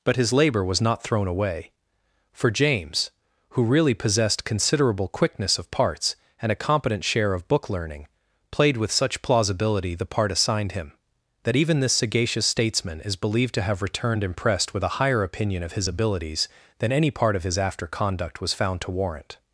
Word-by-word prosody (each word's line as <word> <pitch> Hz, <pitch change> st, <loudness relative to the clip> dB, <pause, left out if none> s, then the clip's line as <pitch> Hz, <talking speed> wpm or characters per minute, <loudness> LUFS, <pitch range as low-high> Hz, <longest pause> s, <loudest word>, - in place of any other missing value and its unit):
But 125 Hz, -, +2 dB
his 125 Hz, -2 st, +2 dB
labor 135 Hz, -8 st, +4 dB
was 95 Hz, -1 st, +1 dB
not 115 Hz, 0 st, +1 dB
thrown 105 Hz, -5 st, -1 dB
away; 95 Hz, +3 st, -3 dB, 0.6 s
for 125 Hz, -, +1 dB
James, 115 Hz, -, +1 dB, 0.4 s
who 125 Hz, -, +1 dB
really 135 Hz, +3 st, +4 dB
possessed 110 Hz, -1 st, +1 dB
considerable 110 Hz, -2 st, +2 dB
quickness 90 Hz, -, +1 dB
of -, -, -12 dB
parts -, -, 0 dB, 0.3 s
and -, -, 0 dB
a -, -, 0 dB
competent 140 Hz, -9 st, 0 dB
share 105 Hz, -4 st, +2 dB
of 90 Hz, -1 st, -6 dB
book 145 Hz, -, 0 dB
learning, 80 Hz, -6 st, -7 dB, 0.4 s
played 145 Hz, -3 st, +3 dB
with 110 Hz, -1 st, -2 dB
such 135 Hz, -, +2 dB
plausibility 105 Hz, -5 st, +1 dB
the 85 Hz, -, -5 dB
part 105 Hz, -3 st, 0 dB
assigned 105 Hz, 0 st, +2 dB
him, 90 Hz, -7 st, -9 dB, 0.5 s
that 115 Hz, +1 st, 0 dB
even 160 Hz, 0 st, +3 dB
this 130 Hz, -3 st, +3 dB
sagacious 115 Hz, -2 st, +2 dB
statesman 110 Hz, -9 st, 0 dB
is 100 Hz, +1 st, -3 dB
believed 115 Hz, +4 st, -1 dB
to -, -, 0 dB
have 105 Hz, -3 st, -2 dB
returned 110 Hz, +2 st, -2 dB
impressed 90 Hz, -3 st, 0 dB
with -, -, -4 dB
a -, -, -2 dB
higher 135 Hz, -6 st, +3 dB
opinion 95 Hz, 0 st, -4 dB
of 85 Hz, -1 st, -8 dB
his 100 Hz, -3 st, -1 dB
abilities 90 Hz, -5 st, -1 dB, 0.3 s
than 130 Hz, -, 0 dB
any 150 Hz, +1 st, +3 dB
part 115 Hz, -6 st, +1 dB
of 90 Hz, -, -4 dB
his 95 Hz, 0 st, -1 dB
after 95 Hz, -1 st, -3 dB
conduct 95 Hz, -5 st, -4 dB
was 95 Hz, -3 st, 0 dB
found 95 Hz, -4 st, -2 dB
to 95 Hz, -, -7 dB
warrant. 90 Hz, -6 st, -6 dB
105 Hz, 185 wpm, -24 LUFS, 95-120 Hz, 0.6 s, labor